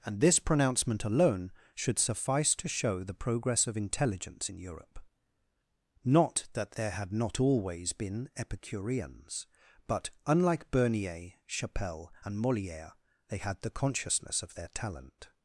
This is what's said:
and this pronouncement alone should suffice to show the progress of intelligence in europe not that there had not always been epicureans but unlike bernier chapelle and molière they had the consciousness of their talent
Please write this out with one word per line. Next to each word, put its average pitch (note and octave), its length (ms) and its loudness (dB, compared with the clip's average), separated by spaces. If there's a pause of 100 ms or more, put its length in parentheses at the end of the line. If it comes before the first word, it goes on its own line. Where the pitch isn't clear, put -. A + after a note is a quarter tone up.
and G#2 160 -6
this D#3+ 200 8
pronouncement C3 640 4
alone G#2+ 480 4 (240)
should - 240 0
suffice C3+ 560 2
to - 120 -8
show F#2+ 360 0
the F#2+ 100 -8
progress A#2 540 0
of G#2+ 100 -6
intelligence G#2 720 -2
in F#2 120 -8
europe F2 420 -12 (1040)
not D3 480 4
that G#2+ 200 -6
there A2 180 -2
had F#2 220 -6
not A2 280 -2
always F#2+ 520 2
been G#2+ 440 -6
epicureans G2+ 1080 -6 (420)
but - 220 -2 (160)
unlike E3+ 440 2
bernier G2 600 0 (140)
chapelle F2 680 -4 (120)
and G2+ 200 -4
molière F#2+ 480 -2 (360)
they G#2 100 -4
had G2 240 -4
the A2 80 -4
consciousness - 720 -2
of - 120 -16
their F2 140 -10
talent C#2 600 -10 (160)